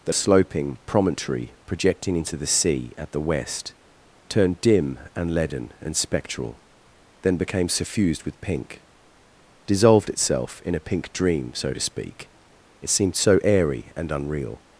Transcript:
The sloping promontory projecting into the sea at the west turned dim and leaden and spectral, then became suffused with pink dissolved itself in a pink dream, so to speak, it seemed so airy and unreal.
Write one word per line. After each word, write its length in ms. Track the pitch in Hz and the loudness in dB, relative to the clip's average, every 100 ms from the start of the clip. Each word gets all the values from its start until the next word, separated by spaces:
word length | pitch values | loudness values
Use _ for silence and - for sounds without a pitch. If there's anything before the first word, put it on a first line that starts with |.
The 80 | - | -2
sloping 680 | - - 95 92 80 71 65 - | -2 4 4 4 -2 -4 -6 0
promontory 680 | 107 95 71 - 64 60 - - | 2 2 -2 -4 -6 -6 -14 -10
projecting 500 | 85 92 85 - 87 | 0 0 0 -2 -2
into 200 | 78 73 | -2 -6
the 100 | 73 | -2
sea 460 | - 90 67 60 - | 0 0 0 -4 -12
at 140 | 76 | -8
the 80 | 73 | -4
west 540 | 76 76 60 - - - _ _ _ _ _ | -2 -2 -4 -10 -12 -18 _ _ _ _ _
turned 320 | 110 92 90 | 2 2 4
dim 380 | 117 101 71 64 - | 4 4 2 -6 -10
and 200 | - 85 | -6 -2
leaden 380 | 82 78 69 58 - | 0 -2 -4 -10 -10
and 160 | 78 80 | -6 -4
spectral, 640 | - 82 - - 58 55 _ _ _ _ - _ | -2 -4 -4 -8 -8 -10 _ _ _ _ -20 _
then 140 | 92 87 | 0 0
became 320 | 92 95 87 | 0 0 0
suffused 560 | - - - 92 76 | -2 -2 0 0 0
with 160 | - - | -8 -8
pink 460 | - 73 58 - - _ _ _ _ _ _ _ - | -6 -6 -6 -16 -20 _ _ _ _ _ _ _ -2
dissolved 420 | 98 117 110 - | 6 8 8 4
itself 540 | - - 67 62 - | -4 -2 -2 -2 -8
in 100 | 87 | -6
a 60 | 85 | -6
pink 320 | - 90 - | -4 -6 -4
dream, 400 | - 92 80 62 | -2 0 0 -4
so 180 | - 69 | -6 -6
to 80 | 60 | -4
speak, 500 | - - - - - - _ - _ _ | -6 -6 -12 -14 -20 -20 _ -20 _ _
it 100 | - | -4
seemed 260 | - 95 - | 0 0 2
so 220 | - 95 | 4 4
airy 500 | 104 98 78 60 - - | 4 4 2 -2 -8 -8
and 160 | 80 | -4
unreal. 500 | 73 71 76 60 55 _ | -4 -4 -6 -6 -10 _